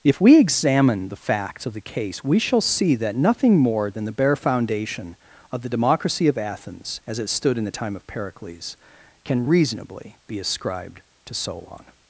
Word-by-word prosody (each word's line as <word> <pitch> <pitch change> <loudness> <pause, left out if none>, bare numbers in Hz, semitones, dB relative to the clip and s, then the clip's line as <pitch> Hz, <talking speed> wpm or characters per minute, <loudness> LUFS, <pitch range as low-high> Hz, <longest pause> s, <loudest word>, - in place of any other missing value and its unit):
If 140 -2 +3
we 265 +11 +10
examine 135 - +3
the 100 - -10
facts 100 +4 -4
of 125 - -6
the 110 - -11
case, 95 +1 -8
we 155 +10 +3
shall 235 0 +2
see 175 -7 +2
that 110 -1 -4
nothing 230 - +4
more 110 -6 +1
than 105 +1 -8
the 110 - -7
bare 140 +4 +2
foundation 110 -9 -3 0.3
of 125 -1 -6
the 125 - -8
democracy 150 +9 +1
of 145 - +2
Athens 105 -2 -8
as 110 +2 -7
it 110 - -6
stood 130 0 0
in 110 - -3
the 100 - -7
time 105 -4 -7
of - - -21
Pericles 85 0 -11 0.5
can 125 +1 -2
reasonably 150 -8 -1
be - - -8
ascribed 90 -1 -6 0.2
to - - -15
Solon. - - -8
120 Hz, 185 wpm, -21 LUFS, 105-145 Hz, 0.5 s, we